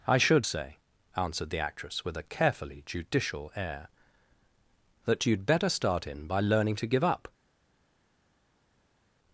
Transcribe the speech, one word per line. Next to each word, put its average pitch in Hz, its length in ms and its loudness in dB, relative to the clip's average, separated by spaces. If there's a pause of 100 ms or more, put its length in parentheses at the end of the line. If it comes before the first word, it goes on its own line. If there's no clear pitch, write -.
"I 123 100 6
should 131 300 4
say," 71 320 -6 (400)
answered 85 340 -4
the 82 80 -2
actress - 460 -6
with 82 120 -6
a 78 60 -8
carefully 76 640 -2
judicial 80 680 -4
air, 80 320 -6 (1160)
"that 117 200 2
you'd 104 180 2
better 170 240 2
start 92 380 0
in 73 220 -10
by 92 100 0
learning 107 380 4
to 113 100 -4
give 127 160 2
up." - 240 0 (2000)